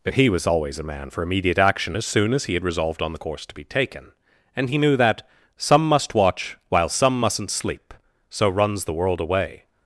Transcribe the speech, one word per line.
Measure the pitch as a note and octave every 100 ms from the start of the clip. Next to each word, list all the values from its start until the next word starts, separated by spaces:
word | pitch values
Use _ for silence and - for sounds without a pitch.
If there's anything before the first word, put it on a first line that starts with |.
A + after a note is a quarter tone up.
But | -
he | F2+ C3
was | F2 F2
always | E2 D2 D#2+
a |
man | D#2 C#2+ C#2
for | -
immediate | F2 F#2+ F2+ E2+
action | G2 - -
as | -
soon | - A2+ G#2
as | C3+
he | -
had | F2
resolved | F2+ E2+ D#2+ D#2+
on | D#2+
the | D2+
course | E2 D2
to | -
be | -
taken; | D2 C3+ B2+ - - _ _ _ _
and | - C3
he | D3
knew | D3 C3+
that | A#2+ G#2 _ _ _ _
"some | - D3+ D#3+
must | D3 -
watch, | A2+ F#2+ - - - _
while | F2+ E2
some | - C3 B2+
mustn't | A2+ - G2
sleep; | - - - _ - _ _ _
so | - G#2
runs | F#2 G#2 G2+
the | -
world | D#2+ F#2 F2
away." | E2 F#2 F2 - _ _